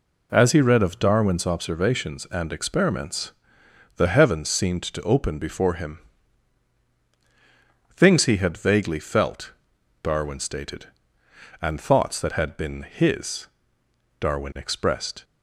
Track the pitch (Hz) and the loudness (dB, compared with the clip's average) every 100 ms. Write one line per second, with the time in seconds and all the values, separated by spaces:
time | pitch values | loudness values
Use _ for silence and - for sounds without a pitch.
0 | _ _ _ 110 123 156 123 120 92 - | _ _ _ 4 6 6 6 4 2 2
1 | 101 107 104 87 92 85 - 82 101 127 | 2 4 2 0 -2 -4 -4 -2 0 0
2 | - 69 - 92 80 76 - 156 190 90 | -6 -12 -8 -6 -6 -6 -4 -2 -2 -2
3 | 73 - - _ _ _ _ _ _ - | -6 -10 -10 _ _ _ _ _ _ -2
4 | 90 101 151 80 73 - 92 90 - - | 2 4 4 2 -4 -2 -2 -2 -6 -8
5 | - 135 - 76 98 - 92 82 78 78 | 0 0 0 -6 -8 0 -2 0 -8 -12
6 | _ _ _ _ _ _ _ _ _ _ | _ _ _ _ _ _ _ _ _ _
7 | _ _ _ _ _ _ _ _ _ _ | _ _ _ _ _ _ _ _ _ _
8 | 180 170 - 101 92 82 95 104 90 78 | 6 6 4 2 0 0 2 2 2 -6
9 | - 110 78 - - _ _ _ _ _ | 0 0 0 -4 -18 _ _ _ _ _
10 | 82 78 73 69 - 69 71 - - _ | -2 -2 -2 -8 -8 -8 -10 -14 -18 _
11 | _ _ _ - - - 80 78 - 135 | _ _ _ -20 -20 -6 -4 -4 2 2
12 | - - 80 - 78 - 76 71 71 - | 2 -4 -4 -2 -4 -4 -8 -8 -14 0
13 | 165 - - - - _ _ _ _ _ | 0 0 -8 -12 -14 _ _ _ _ _
14 | _ _ 82 71 71 69 - - 95 65 | _ _ -2 -2 -6 -10 -10 -4 -2 -2
15 | - - _ _ | -8 -14 _ _